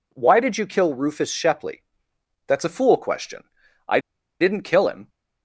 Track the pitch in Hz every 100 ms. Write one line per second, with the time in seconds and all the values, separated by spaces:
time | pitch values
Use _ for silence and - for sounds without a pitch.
0 | _ - 123 208 254 202 185 - 175 127
1 | 143 147 143 - 165 147 - - _ _
2 | _ _ _ _ - 135 165 - 254 180
3 | - 78 - - _ _ _ _ - 113
4 | - _ _ _ 180 196 - 170 165 95
5 | 101 _ _ _